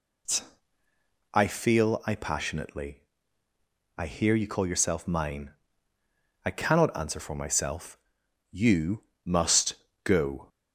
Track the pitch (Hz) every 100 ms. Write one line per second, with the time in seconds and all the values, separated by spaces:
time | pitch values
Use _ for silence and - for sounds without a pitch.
0 | _ _ - - - _ _ _ _ _
1 | _ _ _ 104 101 - 120 113 110 110
2 | - 104 - 73 - 78 - - 71 71
3 | _ _ _ _ _ _ _ _ _ -
4 | 82 - 107 110 101 - 92 87 - 82
5 | - 85 76 71 73 _ _ _ _ _
6 | _ _ _ _ 95 - - 160 160 -
7 | 80 - - 71 71 - 71 82 - -
8 | _ _ _ _ _ 87 117 90 80 107
9 | _ _ - 87 82 - - - _ _
10 | - 90 71 67 - _ _